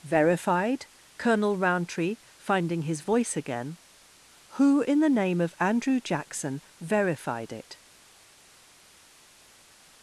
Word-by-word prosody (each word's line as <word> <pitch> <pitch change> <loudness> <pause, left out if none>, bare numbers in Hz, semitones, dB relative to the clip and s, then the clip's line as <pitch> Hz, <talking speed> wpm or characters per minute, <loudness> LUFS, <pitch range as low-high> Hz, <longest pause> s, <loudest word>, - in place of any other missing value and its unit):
"Verified?" 180 - +2 0.3
Colonel 210 -4 +2
Roundtree, 180 +1 0 0.2
finding 170 -4 -1
his 155 0 -4
voice 225 +4 0
again. 140 +1 -6 0.8
"Who 280 +1 +6
in 280 +4 +2
the 310 -1 +5
name 190 -8 +2
of 170 0 -1
Andrew 235 +9 +2
Jackson 150 - -5 0.2
verified 165 - -2
it?" - - -14
180 Hz, 95 wpm, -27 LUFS, 165-225 Hz, 0.8 s, Who